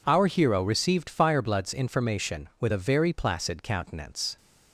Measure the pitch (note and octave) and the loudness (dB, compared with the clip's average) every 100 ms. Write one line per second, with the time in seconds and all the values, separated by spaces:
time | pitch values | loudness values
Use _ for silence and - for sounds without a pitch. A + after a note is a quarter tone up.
0 | - E3 G3 - C#3+ F#2+ F#2 A2 - F#3 | 4 4 4 4 4 4 2 0 2 0
1 | - - D#3+ D3 A2 G2 F#2 - B2 C#3 | -2 0 2 2 0 -2 -2 -4 -2 -2
2 | A#2 G#2 - D#2 D2 _ A#2+ G2+ F2+ C#3 | -2 -2 -4 -8 -12 _ -2 0 2 2
3 | E3+ D#3+ A2+ E2+ - E2 - F#2+ E2+ D#2+ | 2 0 -2 -2 -4 -6 -4 -4 -4 -10
4 | D2 - - - _ _ _ | -10 -8 -8 -8 _ _ _